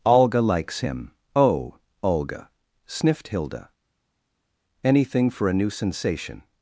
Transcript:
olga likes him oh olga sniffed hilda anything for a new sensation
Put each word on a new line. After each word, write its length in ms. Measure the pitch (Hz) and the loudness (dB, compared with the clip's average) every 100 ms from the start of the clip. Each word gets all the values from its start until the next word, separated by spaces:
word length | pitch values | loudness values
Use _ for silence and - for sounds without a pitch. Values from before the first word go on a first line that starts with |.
olga 380 | 113 127 127 120 | 6 4 4 2
likes 380 | 113 87 78 - | 0 0 -4 -6
him 320 | 78 64 60 _ _ | -6 -6 -12 _ _
oh 420 | 139 135 76 62 _ _ _ | 2 2 2 -6 _ _ _
olga 480 | 98 82 69 - - _ _ _ - | -2 -2 -4 -10 -16 _ _ _ -16
sniffed 400 | - 156 156 - | -2 0 0 -6
hilda 420 | 98 73 55 - _ _ _ _ _ _ _ _ _ _ _ | -6 -6 -10 -16 _ _ _ _ _ _ _ _ _ _ _
anything 480 | 131 139 131 127 123 | 2 2 2 0 0
for 180 | - 98 | 0 0
a 60 | |
new 160 | 95 104 | 2 -2
sensation 720 | - 101 - - 80 - 52 _ _ | -2 -4 -2 -4 -4 -10 -16 _ _